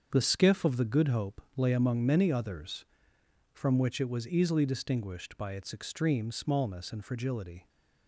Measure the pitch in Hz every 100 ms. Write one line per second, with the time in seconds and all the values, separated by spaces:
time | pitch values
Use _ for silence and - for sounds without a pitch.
0 | _ 135 - - 185 196 156 123 113 139
1 | 151 117 101 - _ - 127 123 123 120
2 | 120 160 190 127 107 82 76 - - _
3 | _ _ _ _ _ - 139 127 127 -
4 | 127 120 117 175 175 160 139 127 - 127
5 | 101 90 - - 101 98 - 110 - -
6 | 160 131 113 - - 143 123 104 - 110
7 | - 120 131 120 90 87 _ _ _ _